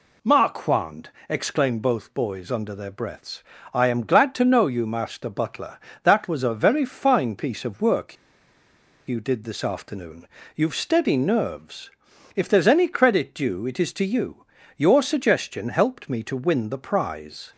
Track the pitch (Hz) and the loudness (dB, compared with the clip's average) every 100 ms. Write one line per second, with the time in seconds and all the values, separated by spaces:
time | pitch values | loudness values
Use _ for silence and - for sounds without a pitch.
0 | _ _ 214 277 220 - - 123 82 78 | _ _ 2 4 2 -2 0 0 0 -12
1 | - - - 156 - - 135 117 127 113 | -18 -20 -8 -6 -4 0 0 0 -2 -2
2 | - - 113 95 92 120 104 101 101 98 | -4 -4 -4 -4 -6 -6 -6 -8 -10 -8
3 | 110 76 - - _ - - 123 123 120 | -10 -10 -16 -16 _ -20 -8 0 2 0
4 | 107 185 269 - 247 254 165 120 113 113 | 4 4 4 2 4 4 2 0 -2 -4
5 | 107 - 120 101 113 - 80 - - - | -6 -8 -8 -4 -6 -6 -14 -14 -20 0
6 | 175 208 - 151 123 110 175 294 262 - | 4 4 2 -2 -2 2 2 2 -4 0
7 | 269 233 123 104 143 107 120 98 226 139 | 2 2 0 -4 -6 -6 -8 -2 0 0
8 | - - _ _ _ _ _ _ _ _ | -4 -20 _ _ _ _ _ _ _ _
9 | - 117 107 120 110 104 120 95 - 101 | -8 -6 -2 -4 -4 -6 -6 -6 -10 -12
10 | 85 80 - - - - 160 - - 330 | -12 -16 -20 -20 -18 -4 -4 -4 0 0
11 | 339 135 147 226 107 76 78 - - _ | 2 0 2 0 -2 -6 -14 -20 -20 _
12 | _ _ - - 175 202 165 311 359 - | _ _ -10 -6 2 4 6 4 2 2
13 | 254 196 123 - 131 92 120 131 160 - | 2 2 -2 -4 -4 -2 -6 -4 -4 -2
14 | 196 240 123 - _ _ - - 151 277 | -2 -2 -4 -10 _ _ -20 2 6 6
15 | 254 294 233 160 - - 110 107 240 254 | 4 0 2 2 0 -6 -2 2 0 0
16 | - 120 110 131 156 147 107 131 - 196 | -6 -6 -4 -4 0 0 -2 -6 -2 -2
17 | 107 78 78 - - | -2 -8 -12 -16 -18